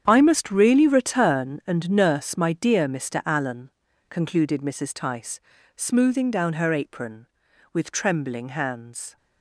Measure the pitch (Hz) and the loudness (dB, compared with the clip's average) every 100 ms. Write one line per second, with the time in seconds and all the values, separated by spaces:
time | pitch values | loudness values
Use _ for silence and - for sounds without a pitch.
0 | - 240 294 320 - 196 214 262 302 269 | 6 6 6 4 0 4 6 6 6 4
1 | - 254 202 135 131 143 - 170 175 202 | 2 2 2 2 -2 -8 -4 -2 0 2
2 | 185 147 - - 165 165 240 214 143 131 | 4 2 -4 -2 -2 0 2 2 0 -4
3 | - 156 - 151 135 120 127 _ _ _ | -6 -6 -2 -2 -2 -8 -16 _ _ _
4 | _ - 160 175 151 147 139 - 143 - | _ -6 -2 0 0 -2 -4 -8 -10 -8
5 | 139 120 - - _ _ _ - - 247 | -8 -8 -12 -16 _ _ _ -12 -2 0
6 | 254 254 254 214 170 160 165 156 - - | 2 0 -2 -2 -2 -2 -2 -2 -6 -10
7 | 120 110 _ _ _ _ _ 170 156 - | -12 -12 _ _ _ _ _ -6 -6 -4
8 | 202 165 135 120 127 147 135 120 117 117 | -2 -2 -4 -8 -8 -6 -6 -6 -14 -16
9 | - _ _ _ | -18 _ _ _